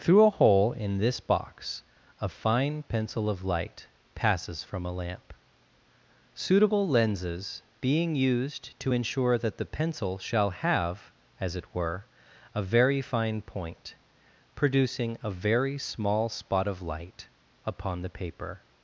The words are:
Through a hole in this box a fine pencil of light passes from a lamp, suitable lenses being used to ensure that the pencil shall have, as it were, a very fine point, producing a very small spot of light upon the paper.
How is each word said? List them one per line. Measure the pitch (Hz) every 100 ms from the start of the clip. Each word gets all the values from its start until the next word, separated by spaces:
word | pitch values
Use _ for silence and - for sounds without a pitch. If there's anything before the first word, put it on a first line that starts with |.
Through | - 196
a | 214
hole | - 120 98 107
in | 135 104 98
this | 110 -
box | - 92 - - - - _ _ _ _
a | 101
fine | - 110 120 143 151 -
pencil | 113 107 - 107
of | 95
light | 95 85 - - - _ _
passes | - 113 92 - 82
from | - 92 90
a |
lamp, | 90 87 90 _ - _ _ _ _ _ _ _ _ _
suitable | - - 196 202 208 196
lenses | 127 110 98 87 87 98 - _ _
being | 127 156 170 147
used | 131 120 135 - - -
to | 131
ensure | 123 113 - 123 120
that | 113 -
the |
pencil | 104 - 160 151 95 95
shall | - 113 101
have, | 92 165 139 87 92 - _ _ _
as | 95 90
it | -
were, | 90 85 92 - _ - - -
a | 110
very | 95 117 131 139
fine | 131 117 110 110
point, | - 101 82 - - - _ _ _ _ _ -
producing | 143 135 131 - 117 113
a | 107
very | 92 104 117 135 139
small | - - 101 107 113
spot | - - 95 98
of | 92
light | 87 78 87 - - _ _ _
upon | - - 98 90
the | 90
paper. | - 87 - 87 90 _ _